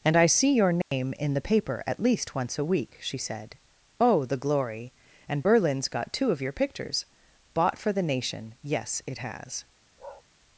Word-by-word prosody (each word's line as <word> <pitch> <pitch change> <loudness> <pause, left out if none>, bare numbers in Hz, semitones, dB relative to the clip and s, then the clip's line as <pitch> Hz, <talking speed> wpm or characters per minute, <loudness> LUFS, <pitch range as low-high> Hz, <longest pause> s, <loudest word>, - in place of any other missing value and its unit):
"And 155 +2 +5
I 170 - +9
see 270 - +6
your 200 -8 +5
name 135 -7 -1
in 145 -1 -1
the 140 - 0
paper 215 +7 0
at - - -3
least 235 0 +1
once 130 -3 -4
a 145 - -1
week," 185 +4 -1
she - - -4
said. - - -7 0.4
"Oh, 230 - +5
the 140 +2 -2
glory!" 125 -4 -2 0.4
"And 145 -1 -2
Berlin's 165 - +4
got 120 - -6
two 265 -4 +2
of 145 - -3
your 135 +1 -3
pictures. 275 - -2 0.5
Bought - - +2
for 210 - -1
the 195 -1 -1
nation." 125 - -3
"Yes, 150 +1 -3
it - - -8
has. - - -8
150 Hz, 180 wpm, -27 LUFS, 135-200 Hz, 0.5 s, I